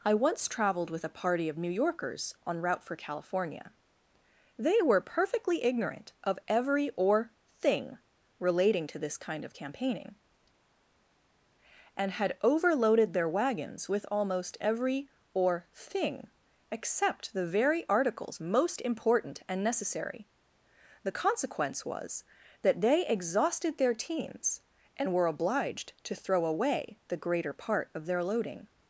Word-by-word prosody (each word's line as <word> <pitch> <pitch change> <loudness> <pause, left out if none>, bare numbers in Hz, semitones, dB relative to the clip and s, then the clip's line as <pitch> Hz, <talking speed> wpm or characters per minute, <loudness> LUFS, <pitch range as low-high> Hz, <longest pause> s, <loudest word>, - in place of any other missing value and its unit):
I 210 0 +5
once 275 +9 +3
traveled 195 -6 0
with 165 0 -6
a 160 - -3
party 175 0 0
of 155 +1 -5
New 175 +1 -2
Yorkers 285 - -1
en 170 -1 -2
route 180 +1 0
for 170 - -7
California. 170 +4 -6 0.8
They 415 +9 +4
were 230 - +6
perfectly 370 - 0
ignorant 240 -1 -1
of 195 -2 0
every 280 +6 +2
or 210 +5 +3
thing - - -1 0.4
relating 180 -1 +3
to 155 - -10
this 150 -1 -3
kind 155 -2 -7
of - - -13
campaigning, 215 - -5 1.8
and 195 0 0
had 195 0 -1
overloaded 240 - +5
their 170 -3 +2
wagons 215 +9 -1
with 200 +2 -1
almost 195 -3 -1
every 260 +6 0 0.2
or 180 -2 +1
thing 390 - -4 0.4
except 395 -2 0
the 185 -4 -1
very 265 - +3
articles 220 0 +1
most 245 - +2
important 230 - +1
and 185 +1 -2
necessary; 220 0 -1 0.8
the - - -2
consequence 430 +4 0
was, - - -5 0.4
that - - +4
they 295 +11 +5
exhausted 225 - +1
their 255 -3 +4
teams, 310 +9 -2 0.3
and 275 -10 -1
were 180 -1 +4
obliged 170 - -1
to - - -6
throw 185 -3 +1
away 220 - -1
the 175 - -3
greater 170 -3 -1
part 215 +7 -2
of 160 0 -8
their 180 -1 0
loading. 215 +4 -3
205 Hz, 135 wpm, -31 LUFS, 175-255 Hz, 1.8 s, were